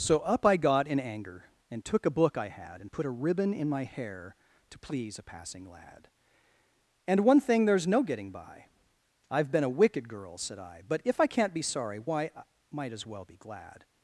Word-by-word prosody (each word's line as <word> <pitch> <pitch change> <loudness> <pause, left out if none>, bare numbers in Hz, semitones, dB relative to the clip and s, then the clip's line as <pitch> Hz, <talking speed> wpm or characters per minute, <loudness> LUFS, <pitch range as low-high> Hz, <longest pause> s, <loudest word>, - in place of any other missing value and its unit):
So 160 - +4
up 230 +4 +2
I 200 -2 +7
got 140 -4 +3
in 140 -2 0
anger, 105 -8 -11 0.2
And 115 -2 -11
took 220 -5 0
a 165 - -1
book 165 -1 +4
I 105 - -5
had, 90 -1 -16
And 100 0 -16
put 160 - -5
a 130 -4 -5
ribbon 180 +9 0
in 150 -6 -3
my 135 -2 -2
hair 100 -9 -11 0.4
To - - -19
please 120 -9 -8
a - - -17
passing 90 +2 -14
lad. 85 -2 -22 1.0
And, 195 +4 +3
"One 275 +3 +9
thing 230 -4 +3
there's 190 -4 +3
no 240 +9 +4
getting 100 - -6
by - - -18 0.6
I've 145 0 0
been 165 -3 +3
a 130 0 -3
wicked 145 - +4
girl," 100 -6 -14
said 105 +3 -6
I; 90 -3 -17
"But 160 0 -2
if 250 +5 -1
I 320 - +7
can't 225 -7 0
be 160 -1 -5
sorry, 105 -7 -4
why, 155 +6 -3
I - - -17 0.3
might 140 -6 -7
as 105 -1 -10
well 100 -4 -13
be - - -25
glad!" - - -17
140 Hz, 220 wpm, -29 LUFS, -, 1.0 s, One